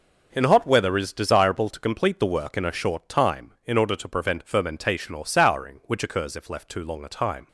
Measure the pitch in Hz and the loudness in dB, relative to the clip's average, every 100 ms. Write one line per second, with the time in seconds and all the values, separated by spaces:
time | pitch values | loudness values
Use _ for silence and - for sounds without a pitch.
0 | _ _ _ - 131 226 147 127 95 98 | _ _ _ -2 6 4 6 4 4 0
1 | 98 - 104 107 95 95 107 - 110 104 | -2 -4 4 6 6 2 -4 -4 -4 0
2 | 190 190 98 85 73 - 87 - 104 82 | -2 0 -2 0 -4 -4 -4 -2 -4 -4
3 | _ - 120 69 60 _ - 117 107 98 | _ 0 0 0 -14 _ -2 0 0 -2
4 | - 90 90 85 - 107 87 80 - 90 | -4 -4 -2 -4 -2 -2 -2 -4 -4 -4
5 | - 76 - 175 143 71 67 69 - 113 | -6 -10 -2 4 4 2 -8 -18 -6 -6
6 | 110 - 73 85 - 78 _ 95 82 78 | -4 -4 -6 -10 -12 -12 _ -10 -8 -10
7 | 71 - 113 71 65 | -12 -6 -4 -4 -12